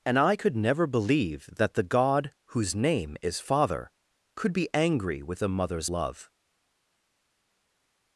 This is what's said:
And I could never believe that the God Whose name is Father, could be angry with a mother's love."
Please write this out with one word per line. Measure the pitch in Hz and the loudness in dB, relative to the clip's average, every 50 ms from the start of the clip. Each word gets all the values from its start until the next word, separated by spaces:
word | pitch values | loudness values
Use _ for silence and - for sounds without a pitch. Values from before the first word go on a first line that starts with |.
| _ | _
And | 127 123 | 2 2
I | 135 147 175 208 | 4 4 4 2
could | 202 - 202 135 | 2 0 0 0
never | 110 104 113 143 156 175 | 2 2 2 2 2 0
believe | 147 123 120 104 104 143 156 110 82 73 67 - - 87 | 2 2 0 2 2 2 2 2 -2 -4 -8 -12 -16 0
that | - 110 101 _ | 0 0 2 _
the | 117 98 | -2 0
God | 87 - 123 127 135 139 143 143 143 _ _ _ _ - | 2 2 2 4 4 2 0 -2 -4 _ _ _ _ -4
Whose | 123 107 90 82 | -2 -2 -2 -2
name | 101 117 160 170 113 80 73 73 - | 0 0 0 0 0 -2 -6 -10 -4
is | - 87 - - | -4 -4 -4 -4
Father, | - - 135 147 147 98 82 62 60 - _ _ _ _ _ _ _ _ _ | -2 0 2 2 2 0 0 -6 -6 -12 _ _ _ _ _ _ _ _ _
could | - - 208 170 | -4 -2 -2 0
be | 190 170 - - | 0 -2 0 0
angry | 147 160 170 165 123 98 90 76 71 | 2 2 2 2 0 0 -2 -4 -4
with | 69 78 90 - 107 | -6 -8 -4 -2 -2
a | 98 | -2
mother's | 92 95 90 85 90 82 73 | 0 0 -2 -2 -2 -4 -4
love." | 82 87 87 78 65 62 - - _ _ _ _ _ _ _ _ _ _ _ _ _ _ _ _ _ _ _ _ _ _ _ _ _ _ _ _ _ _ _ _ _ _ _ _ _ _ | -4 -2 -2 -2 -4 -6 -10 -20 _ _ _ _ _ _ _ _ _ _ _ _ _ _ _ _ _ _ _ _ _ _ _ _ _ _ _ _ _ _ _ _ _ _ _ _ _ _